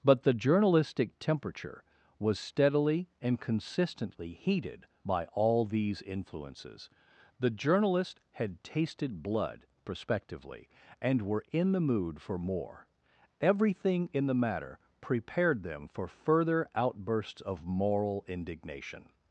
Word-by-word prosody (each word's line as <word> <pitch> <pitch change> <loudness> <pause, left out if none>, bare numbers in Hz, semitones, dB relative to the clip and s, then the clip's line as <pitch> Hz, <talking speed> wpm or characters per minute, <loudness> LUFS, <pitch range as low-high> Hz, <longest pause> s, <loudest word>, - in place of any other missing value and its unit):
But 135 -3 +7
the 135 - +6
journalistic 155 - +4
temperature 155 -2 -3 0.4
was 105 0 +1
steadily 150 +4 +3
and 125 -2 0
consistently 110 - -3
heated 185 - -2 0.2
by - - -1
all 115 +2 +4
these 105 -1 -2
influences; 80 -8 -10 0.5
the 125 0 +3
journalists 180 - +2
had 105 - -5
tasted 150 - -3
blood, 105 +2 -3 0.2
prospectively, - - -6 0.3
and 125 -2 +2
were 105 +2 -2
in 175 +4 +3
the 190 -1 +2
mood 95 - 0
for 100 - -5
more; 90 0 -6 0.5
everything 190 -1 +3
in 140 0 +1
the 130 - +1
matter 120 -3 -1 0.2
prepared 130 - +1
them 75 -5 -9
for - - -7
further 165 0 +2
outbursts 110 -3 -1
of 95 -3 -7
moral 100 +2 0
indignation. 85 -3 -9
120 Hz, 120 wpm, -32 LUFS, 100-160 Hz, 0.5 s, But